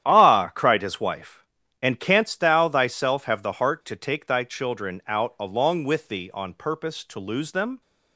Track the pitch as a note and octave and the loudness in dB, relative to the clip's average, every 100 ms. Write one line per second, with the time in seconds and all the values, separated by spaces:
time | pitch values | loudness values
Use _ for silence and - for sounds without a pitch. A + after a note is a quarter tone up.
0 | C3+ G3+ F3+ G#2+ F2 - C3+ G#2+ G2 - | 6 8 8 6 2 0 2 2 0 -4
1 | G2 D#2 - - _ _ _ _ C3 A#2+ | -4 -4 -12 -20 _ _ _ _ -4 -2
2 | - G3+ A3 - E3+ D#3+ E3 C#3 B2+ - | 2 2 2 0 2 4 4 2 0 -2
3 | C3 C3+ - A2 G2+ F#2+ B2+ D#3+ - G#2 | -2 -2 -2 -2 -4 -2 -2 -2 -10 -10
4 | - D3 - B2+ B2 - B2+ A2 G2 F2+ | -6 -6 -2 -4 -4 -6 -6 -4 -8 -8
5 | - G#2+ A#2 _ G2+ G#2+ D3 F3 C#3 D#3 | -6 -2 -4 _ -6 0 0 0 -2 -4
6 | _ G2 F2+ G2+ F#2 F2 D3+ D#3 D#3+ - | _ -10 -8 -10 -10 -8 -8 -6 -8 -10
7 | - A2 G2 A#2 D#3 F#3 A3 C4 _ _ | -14 -12 -8 -6 -6 -6 -6 -8 _ _
8 | _ | _